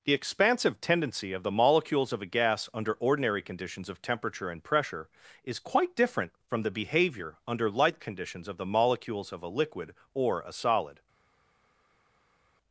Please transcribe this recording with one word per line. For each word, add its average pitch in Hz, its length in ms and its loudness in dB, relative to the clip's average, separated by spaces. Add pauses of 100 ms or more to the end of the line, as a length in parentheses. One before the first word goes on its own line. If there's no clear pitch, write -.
The 143 100 4
expansive 196 680 2
tendency 151 500 0
of 92 120 -4
the 98 80 0
molecules 135 600 4
of 104 120 -4
a - 20 -6
gas 113 480 2
under 110 200 -2
ordinary 123 500 0
conditions 92 440 -8
of 92 140 -10
temperature 113 480 -4
and 82 140 -10
pressure 139 460 -2 (340)
is - 160 -8
quite 359 360 0
different 170 360 0 (160)
from 113 160 -2
the 104 80 0
behavior 110 680 -2 (100)
under 117 220 0
light 143 300 2
conditions 90 480 -10
of 92 100 -10
the 92 80 -6
molecules 110 680 0
of 85 120 -10
a 87 40 -8
liquid 98 460 -4 (220)
or 113 260 0
a - 100 -12
solid. 98 500 0 (1700)